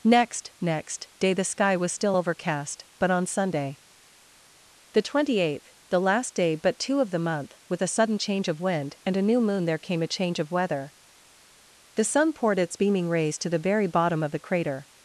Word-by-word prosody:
Next 240 Hz, 0 st, +4 dB
next 160 Hz, -4 st, -3 dB
day 190 Hz, -1 st, +3 dB
the 195 Hz, -, 0 dB
sky 195 Hz, +1 st, +2 dB
was 175 Hz, 0 st, -1 dB
still 200 Hz, -4 st, +1 dB
overcast, 165 Hz, -4 st, -2 dB
but 185 Hz, -1 st, +3 dB
on 180 Hz, 0 st, +2 dB
Sunday, 150 Hz, -9 st, -2 dB, 1.1 s
the 215 Hz, -, +6 dB
Twenty 285 Hz, +5 st, +1 dB
eighth, 165 Hz, -9 st, -1 dB, 0.2 s
the 180 Hz, -, +3 dB
last 195 Hz, +7 st, +1 dB
day 170 Hz, -6 st, +2 dB
but 170 Hz, +3 st, 0 dB
two 275 Hz, +1 st, +1 dB
of 255 Hz, -, 0 dB
the 175 Hz, -, -1 dB
month, 160 Hz, -4 st, -4 dB
with 180 Hz, 0 st, -4 dB
a 190 Hz, -, +2 dB
sudden 220 Hz, +5 st, +2 dB
change 195 Hz, -1 st, -1 dB
of 170 Hz, -1 st, -3 dB
wind 155 Hz, -6 st, -2 dB
and 190 Hz, 0 st, 0 dB
a 195 Hz, -, +2 dB
new 230 Hz, +4 st, +4 dB
moon 200 Hz, -5 st, +1 dB
there 160 Hz, -1 st, 0 dB
came 170 Hz, 0 st, -3 dB
a 165 Hz, -, 0 dB
change 175 Hz, 0 st, -2 dB
of 170 Hz, 0 st, -3 dB
weather. 155 Hz, -6 st, -2 dB, 1.0 s
The 220 Hz, -, +3 dB
sun 295 Hz, +8 st, +4 dB
poured 225 Hz, -10 st, +1 dB
its 175 Hz, -1 st, 0 dB
beaming 200 Hz, -3 st, +1 dB
rays 160 Hz, -3 st, 0 dB
to -, -, -3 dB
the 170 Hz, -1 st, +1 dB
very 195 Hz, +4 st, +2 dB
bottom 170 Hz, -2 st, +2 dB
of 150 Hz, 0 st, -2 dB
the 160 Hz, -, -4 dB
crater. 145 Hz, -6 st, -3 dB
180 Hz, 205 wpm, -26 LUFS, 165-200 Hz, 1.1 s, the